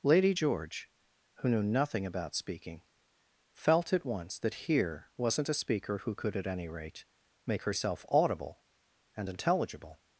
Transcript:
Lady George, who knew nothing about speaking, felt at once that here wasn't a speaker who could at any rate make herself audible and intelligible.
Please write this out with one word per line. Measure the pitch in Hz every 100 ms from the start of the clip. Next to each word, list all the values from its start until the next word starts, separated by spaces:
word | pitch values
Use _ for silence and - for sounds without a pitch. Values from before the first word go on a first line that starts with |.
Lady | 139 175 190
George, | 180 151 90 78 - - _ _ _ _ -
who | 127
knew | 113
nothing | 104 120 143 107 95
about | 90 82 -
speaking, | - 85 - 80 _ _ _ _ _ _ _
felt | - - 165 -
at | 180 135
once | 101 85 -
that | 110 - -
here | 151 90 76 - -
wasn't | 120 135 147
a | 147
speaker | - 107 - 101
who | -
could | 104 110 98
at | 95
any | 92 85
rate | 80 78 - - _ _ _ -
make | 104
herself | - 98 104 90 -
audible | 143 170 85 78 - _ _ _ _ _ -
and | 98
intelligible. | 92 - 180 123 76 80 80 _